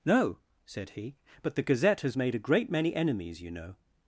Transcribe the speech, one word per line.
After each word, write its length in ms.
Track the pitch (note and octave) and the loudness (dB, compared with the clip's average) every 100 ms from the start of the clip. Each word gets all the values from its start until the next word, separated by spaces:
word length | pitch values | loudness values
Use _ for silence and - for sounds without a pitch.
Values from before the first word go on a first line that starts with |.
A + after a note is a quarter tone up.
'No,' 340 | D3+ B3 C#3+ - _ _ | 4 4 2 -4 _ _
said 260 | - - F#2+ | -14 -10 -10
he; 260 | - A2 - _ - | -10 -12 -14 _ -8
'but 140 | D#3+ C#3 | -4 -2
the 60 | |
Gazette 380 | B2+ B2+ F#3 G3 | 2 4 4 2
has 140 | C#3 | 0
made 200 | B2 B2+ | 0 -2
a 40 | A#2 | -2
great 320 | A2+ F3+ A#3 | 2 2 2
many 240 | D#3 E3 | 0 0
enemies, 460 | D#3+ E3 A2 E2+ D#2+ | 0 -2 -2 -6 -10
you 80 | F2 | -12
know.' 260 | E2+ E2+ G2 _ _ | -12 -12 -16 _ _